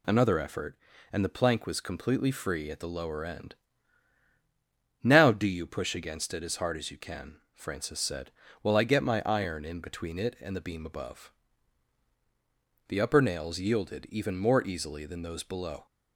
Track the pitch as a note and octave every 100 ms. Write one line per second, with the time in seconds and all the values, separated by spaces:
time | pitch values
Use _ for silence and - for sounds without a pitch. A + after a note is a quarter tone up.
0 | - A2 B2+ E2 C#2+ - D2+ - _ -
1 | - G2 G2 - B2 A2+ - - - F2
2 | - C3 C3+ C3+ G2 E2 D2+ D#2+ E2+ E2+
3 | E2 D2+ E2 C#2+ - - _ _ _ _
4 | _ _ _ _ _ _ _ _ _ _
5 | A2+ D3+ D3+ G#2 G2+ F2+ E2 - F2+ F2+
6 | E2 D#2+ - E2+ E2 - F2 D#2 - C#2+
7 | - D2+ D2 - _ _ - C2+ - D#2+
8 | - C#2 B1+ _ - - G#2 G#2+ A2+ C#3
9 | B2 A2 - G#2+ F#2 D#2 D2+ F2 - -
10 | E2+ E2+ A#2 - - F#2 E2+ E2 D#2+ -
11 | B1 - - _ _ _ _ _ _ _
12 | _ _ _ _ _ _ _ _ - F#2+
13 | A#2 D3 B2 F2 D#2+ F2+ G2 A2+ F2+ -
14 | - G#2+ G#2 F#2 G#2+ C3 - F2 - D2
15 | D2+ F2 E2 E2 - F#2+ F2 C#2+ - _
16 | _